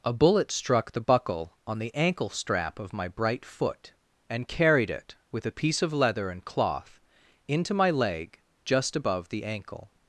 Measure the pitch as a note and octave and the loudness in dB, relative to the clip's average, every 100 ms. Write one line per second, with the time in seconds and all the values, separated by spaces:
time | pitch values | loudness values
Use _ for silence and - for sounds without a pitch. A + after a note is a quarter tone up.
0 | A#2+ A#2 D#3 G3+ - - - A#2+ - A#2+ | -2 2 2 2 0 -6 0 0 0 -4
1 | A2+ B2 - E2+ E2 _ - A2 A2+ C#3+ | 4 4 4 -6 -8 _ -8 -6 -6 0
2 | E3+ F#3 G#2 - - F#2+ D#2+ - G2+ G#2 | 0 0 -4 -6 -2 0 0 -6 -8 -6
3 | F2+ G2+ A2+ B2 - - A#2 - - _ | -6 -2 -2 -2 -8 -2 -2 -2 -18 _
4 | _ _ _ A#2+ B2 - D#3+ D3 G#2 D#2 | _ _ _ -8 -6 2 6 6 4 -2
5 | - - _ A#2 A2+ - D#3 D#3 E3+ D3 | -8 -20 _ -6 -6 0 0 2 0 2
6 | B2 G#2+ F#2+ F2+ - - G2+ D2 - - | 2 2 -4 -6 -6 0 0 0 -8 -20
7 | _ _ _ _ - D3+ F3 G3+ F#3 D3 | _ _ _ _ -4 -2 0 2 2 2
8 | A2 E2 E2 - _ _ - C3 - D#3 | 0 -2 -8 -16 _ _ 0 0 2 -2
9 | A#2+ F#2 F2 G#2+ G#2 G#2+ - - G#2 _ | 0 -2 -4 -6 -6 -8 -10 -14 -16 _